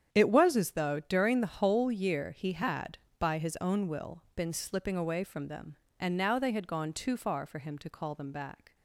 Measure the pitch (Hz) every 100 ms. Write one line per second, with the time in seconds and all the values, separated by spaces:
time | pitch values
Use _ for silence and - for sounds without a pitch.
0 | _ 202 214 240 359 254 170 - 147 147
1 | - 185 208 254 208 - 196 214 254 214
2 | 190 151 - - 185 165 220 139 - -
3 | _ _ 165 156 165 - 180 202 190 151
4 | - 170 _ - 170 - - 190 202 185
5 | 165 165 196 151 143 147 160 143 _ _
6 | 180 180 190 247 254 214 175 160 156 156
7 | - 247 214 143 147 151 143 147 160 -
8 | 156 147 143 147 139 - - _